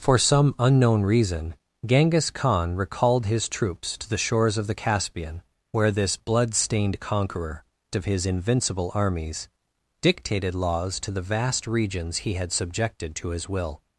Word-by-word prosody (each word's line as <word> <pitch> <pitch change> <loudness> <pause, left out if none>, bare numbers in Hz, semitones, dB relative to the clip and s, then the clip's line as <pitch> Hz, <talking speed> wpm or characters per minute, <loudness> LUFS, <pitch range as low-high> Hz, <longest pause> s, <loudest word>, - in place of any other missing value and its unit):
For 135 -2 +5
some 140 +5 +5
unknown 120 -4 +5
reason, 95 -6 +1 0.3
Genghis 150 +6 +4
Khan 90 -10 0
recalled 120 +4 +1
his 110 0 0
troops - - -4
to - - -10
the - - -2
shores 115 -1 +2
of 110 - -2
the 110 - -3
Caspian, 90 -6 -3 0.3
where 110 -1 +3
this 100 -3 0
blood 115 0 0
stained 100 0 +1
conqueror, 85 -6 -4 0.3
of - - -2
his 95 -3 -1
invincible 95 -1 0
armies, 85 -6 -2 0.5
dictated 100 - +1
laws 90 0 -2
to - - -6
the 100 -1 -4
vast 110 +7 -1
regions 95 -7 -2
he - - -2
had 90 -1 -5
subjected 90 -2 -3
to 90 - -6
his 85 0 -5
will. 85 -5 -6
100 Hz, 155 wpm, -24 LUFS, 90-115 Hz, 0.5 s, For